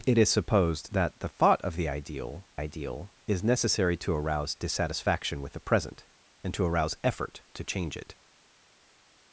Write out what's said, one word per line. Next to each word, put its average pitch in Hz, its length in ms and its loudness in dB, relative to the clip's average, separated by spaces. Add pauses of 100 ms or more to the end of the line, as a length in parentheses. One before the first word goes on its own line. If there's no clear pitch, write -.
It 120 100 6
is 110 120 8
supposed 90 640 2
that 90 260 0
the - 100 -4
thought 185 320 4
of 87 140 -4
the 80 120 0
ideal 71 680 -6
ideal 76 580 -6 (140)
is 95 160 0
necessary 104 540 2
to - 160 -2
arouse 76 420 -2
dissatisfaction 85 880 -2
with 69 120 -10
the - 80 -10
present - 460 -2 (360)
and 92 120 -4
to 98 100 0
arouse 82 400 0
effort - 380 -2 (120)
to - 100 -10
change 87 340 -4
it. - 180 -14 (1160)